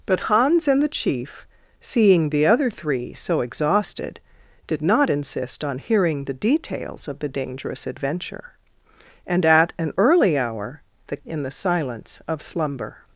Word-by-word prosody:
But 185 -2 +1
Hans 285 +9 +3
and 275 0 +4
the 300 - +3
chief, 300 - -4 0.3
seeing 190 - +4
the 150 0 +2
other 245 - +4
three 150 - -4
so - - -1
exhausted, 150 - -2 0.5
did 155 -2 -3
not 220 - +3
insist 140 -2 -3
on 140 -3 -4
hearing 170 -7 +1
the 135 - -4
details 245 - -2
of 145 -1 -7
the 150 - -4
dangerous 130 -1 -6
adventure; 150 - -6 0.7
and 180 -1 +1
at 160 +1 +6
an 160 -3 -3
early 205 - +5
hour 120 +2 -4 0.3
the 145 - -6
in 155 -3 -5
the 130 - -5
silence 150 - -3
of 160 -2 -4
slumber. 140 -11 -5
160 Hz, 150 wpm, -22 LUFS, 140-205 Hz, 0.7 s, at